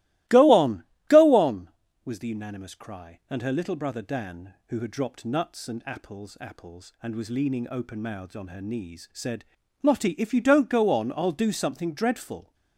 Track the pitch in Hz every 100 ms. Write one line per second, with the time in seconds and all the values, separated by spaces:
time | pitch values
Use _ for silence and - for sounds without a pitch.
0 | _ _ _ 240 302 214 139 95 _ _
1 | _ 302 320 240 151 98 87 _ _ _
2 | - 110 117 107 107 98 95 - - 95
3 | 85 85 _ 131 127 139 180 165 147 113
4 | 104 135 98 87 95 _ _ 117 113 135
5 | 127 - 113 147 175 - - 113 139 117
6 | - 101 101 - 117 - 90 85 - _
7 | 117 113 107 123 143 127 120 127 120 110
8 | 113 98 92 110 95 95 101 117 87 82
9 | - - 127 113 _ _ _ _ 294 254
10 | 202 - 220 247 269 294 226 240 214 123
11 | 113 143 180 151 220 - 156 - 170 151
12 | 226 240 - 175 - _ _